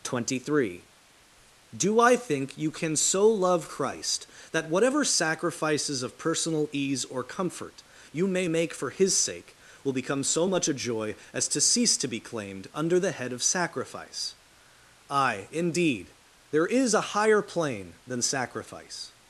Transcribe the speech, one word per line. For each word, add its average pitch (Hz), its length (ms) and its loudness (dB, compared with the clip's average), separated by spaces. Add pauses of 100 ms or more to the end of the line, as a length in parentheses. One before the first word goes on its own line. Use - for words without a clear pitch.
Twenty 123 420 -4
three, 120 420 -2 (880)
Do 208 240 2
I 240 160 12
think 139 420 -2
you 151 140 -2
can 156 240 -2
so 196 340 6
love 185 400 2
Christ - 580 -4 (240)
that 160 180 -2
whatever 254 340 4
sacrifices 156 1000 0
of 123 160 -8
personal 160 540 -2
ease 139 340 -2
or 131 180 -6
comfort - 600 -8 (280)
you 165 140 0
may 185 220 0
make 165 280 0
for 131 160 -6
His - 280 2
sake - 400 -4 (260)
will 139 80 0
become 135 320 -2
so 165 240 0
much 180 220 0
a 156 60 0
joy 110 420 -4 (160)
as 123 160 -2
to 151 120 -2
cease 226 380 2
to 135 100 -2
be 117 120 -6
claimed 98 540 -10
under 165 260 0
the 180 120 -2
head 123 200 -6
of 123 100 -6
sacrifice? - 920 -4 (760)
Aye, 123 400 0
indeed, 156 640 -2 (380)
there 156 140 4
is 247 280 2
a - 180 0
higher 208 300 4
plane 123 640 -4
than 127 160 -4
sacrifice. - 960 -6 (140)